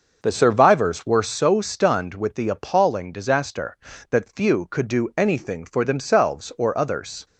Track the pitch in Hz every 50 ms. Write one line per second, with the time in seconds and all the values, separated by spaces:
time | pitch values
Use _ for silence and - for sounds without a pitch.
0 | _ _ _ _ - 110 98 - 135 120 107 110 135 180 208 147 107 87 82 -
1 | - 110 117 113 107 - - - 151 151 190 220 202 - - - 196 180 123 95
2 | 90 90 92 98 107 107 - - 117 107 98 - - - - 185 196 175 117 98
3 | 90 90 85 101 104 127 135 139 139 - - - 73 - - _ _ - - -
4 | - _ - 117 104 _ _ - 196 214 147 98 87 _ - - 127 107 123 120
5 | 117 113 _ - 202 214 175 127 - - 95 82 82 - - 127 120 135 139 139
6 | - - 220 208 127 80 69 76 - - - - 120 110 - - 151 135 98 -
7 | 104 - - - - _ _